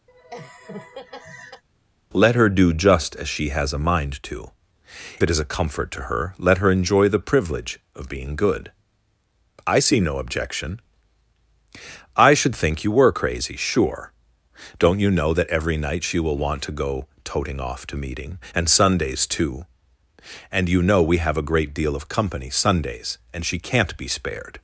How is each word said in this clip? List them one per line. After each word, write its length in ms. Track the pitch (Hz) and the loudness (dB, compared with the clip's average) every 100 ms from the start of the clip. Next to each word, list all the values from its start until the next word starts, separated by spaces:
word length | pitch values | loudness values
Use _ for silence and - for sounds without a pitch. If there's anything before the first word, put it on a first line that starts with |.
| _ _ - 240 139 - - 202 - 494 - - 165 988 960 - _ _ _ _ _ | _ _ -18 -18 -16 -20 -16 -16 -14 -20 -18 -20 -18 -20 -20 -20 _ _ _ _ _
"Let 220 | 98 107 120 | 2 4 6
her 140 | 110 | 4
do 240 | 98 90 | 6 4
just 420 | 80 95 87 - - | 6 6 4 2 -8
as 120 | 76 | -8
she 200 | - 73 | -6 -4
has 220 | 71 69 | -4 -4
a 60 | 71 | -2
mind 440 | 80 87 71 69 | 0 0 -2 -10
to. 280 | - 55 - _ _ _ _ - - - | -12 -14 -14 _ _ _ _ -20 -18 -2
It 80 | - | 0
is 80 | 80 | 0
a 120 | 76 | -2
comfort 400 | - 78 - - | -2 -2 -2 -6
to 100 | - | -8
her, 320 | 65 57 87 - | -6 -4 -6 0
let 220 | 90 92 | 2 4
her 120 | 101 | 4
enjoy 380 | 95 87 101 101 | 4 4 4 4
the 180 | 90 - | 2 2
privilege 520 | 143 90 62 60 - _ | 0 0 -6 -8 -14 _
of 140 | - 80 | -16 -12
being 260 | 67 67 | -10 -8
good. 360 | 73 101 62 - _ _ _ _ _ _ _ _ - - | 0 0 0 -8 _ _ _ _ _ _ _ _ -8 0
I 120 | 113 | 2
see 200 | 143 127 | 4 2
no 200 | 82 67 | 2 -2
objection." 600 | 64 - - - 71 101 _ _ _ _ _ _ _ _ _ - - - - | -6 -6 -6 -8 -8 -10 _ _ _ _ _ _ _ _ _ -20 -20 -20 -6
"I 200 | - 127 | 6 6
should 200 | 147 143 | 6 2
think 300 | 113 80 78 | 0 -2 0
YOU 60 | 104 | 0
were 220 | 110 127 | 4 4
crazy, 440 | - 67 62 62 71 | 4 -4 -4 -8 -6
sure. 560 | - 131 82 - - _ _ _ _ - - - | -2 2 2 0 -14 _ _ _ _ -20 -20 2
Don't 200 | 85 98 | 2 4
you 120 | 101 | 2
know 220 | 90 76 | 4 2
that 160 | 80 85 | 0 0
every 280 | 80 80 78 | 0 0 -2
night 260 | 73 76 | -2 -4
she 160 | - 87 | -2 -2
will 180 | 80 71 | -2 -2
want 240 | 73 71 | -4 -4
to 80 | - | -6
go 360 | 71 69 67 65 _ | -6 -4 -6 -10 _
toting 360 | - 76 71 67 | -8 -6 -6 -8
off 260 | 64 62 - | -8 -10 -10
to 100 | 71 | -8
meeting? 420 | 69 65 67 - - | -8 -10 -12 -16 -6
and 160 | 87 85 | -4 0
Sundays, 580 | - 98 92 71 64 - | 4 4 4 0 -4 -4
too? 380 | - 78 65 - _ _ _ _ _ - - - | -2 -2 -4 -14 _ _ _ _ _ -20 -20 -6
and 200 | 95 87 | -2 2
you 100 | 90 | 2
know 200 | 87 101 | 4 4
we 160 | 80 87 | 4 2
have 180 | 78 73 | 2 -2
a 60 | |
great 320 | 73 80 76 | 0 0 0
deal 200 | 73 73 | -2 -4
of 140 | 71 - | -4 -4
company 400 | - 104 67 65 | -4 -2 -6 -6
Sundays, 680 | - 107 90 67 60 - - _ | 0 2 2 -2 -8 -12 -12 _
and 100 | 87 | -8
she 140 | 82 90 | -6 -8
can't 360 | - 123 98 - | -2 0 0 -4
be 100 | 65 | -8
spared." 440 | - - 52 - - | -8 -8 -10 -12 -18